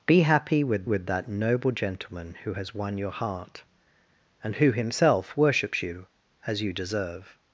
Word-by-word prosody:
Be 165 +4 +8
happy 155 -1 +4
with 105 -8 -2
with 100 -4 -2
that 90 -2 -2
noble 115 +5 +1
gentleman 90 -6 -6
who 105 - -5
has 100 +2 -8
won 100 -1 -5
your 100 -1 -4
heart 95 -4 -7 0.8
and 110 -1 -5
who 145 -3 +6
himself 120 - +2
worships 145 -8 +3
you 90 +1 -8 0.4
as 110 -2 -2
you 100 -4 -3
deserve. 95 -1 -6
105 Hz, 160 wpm, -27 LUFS, 95-120 Hz, 0.8 s, Be